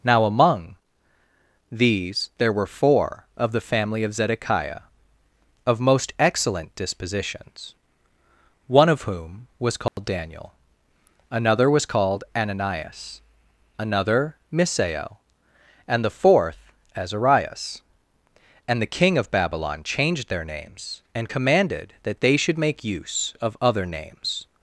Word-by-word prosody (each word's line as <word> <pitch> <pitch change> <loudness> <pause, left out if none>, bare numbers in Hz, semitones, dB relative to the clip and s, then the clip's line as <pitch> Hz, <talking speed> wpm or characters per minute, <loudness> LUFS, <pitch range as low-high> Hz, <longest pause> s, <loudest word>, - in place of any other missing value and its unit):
Now 120 -2 +6
among 105 -5 +3 1.0
these 105 -6 +1
there 115 -2 +3
were 105 -1 -1
four 140 +8 +2
of 120 -2 0
the 115 -1 -3
family 110 -1 0
of 105 -1 -5
Zedekiah, 115 0 -2 0.9
of 120 -1 +2
most 130 0 +3
excellent - - +1
dispositions, - - -7 0.9
one 145 +5 +8
of 160 -5 +2
whom 95 +3 -9
was 120 -1 -1
called 100 - -6
Daniel, 80 -5 -8 0.8
another 115 +3 +3
was 150 0 +4
called 100 0 0
Ananias, 100 - -5 0.6
another 110 +8 0 0.2
Misael, 100 - -1 0.7
and 115 -1 0
the 110 - 0
fourth 140 - +4 0.2
Azarias; 105 +9 0 0.9
and 120 -1 +1
the 110 - -3
king 180 0 +4
of - - -1
Babylon 75 -1 -2
changed 140 - 0
their 85 -3 -4
names, 75 -1 -11
and 115 -1 -5
commanded 135 - +1
that 105 - -6
they 130 +3 +5
should 165 +3 +1
make 150 -1 -1
use 105 -4 -3
of 115 -1 -3
other 115 -7 +2
names. 80 -3 -6
110 Hz, 120 wpm, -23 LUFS, 100-130 Hz, 1.0 s, one